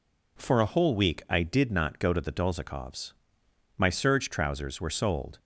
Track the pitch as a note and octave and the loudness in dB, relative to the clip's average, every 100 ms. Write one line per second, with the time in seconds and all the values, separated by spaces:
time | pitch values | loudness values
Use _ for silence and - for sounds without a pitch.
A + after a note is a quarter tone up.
0 | _ _ _ - - B2 G#2+ E3+ E3+ G2+ | _ _ _ -16 2 4 4 2 2 4
1 | F#2+ - - F2 E2+ C3 C3 F2+ D2+ - | 2 2 -2 0 2 2 2 0 -2 0
2 | F2+ F2 D#2 D2 F#2 E2+ C#2 C#2+ B1+ - | 0 0 -2 -2 -2 -2 -8 -10 -10 -12
3 | - _ _ _ _ _ _ - F#2+ - | -14 _ _ _ _ _ _ 0 0 2
4 | C#3 C3+ - - D2 C#2+ C#2 - E2 - | 2 2 0 -2 -2 -2 -8 -6 -6 -2
5 | A2 D2+ - - | 0 -2 -6 -14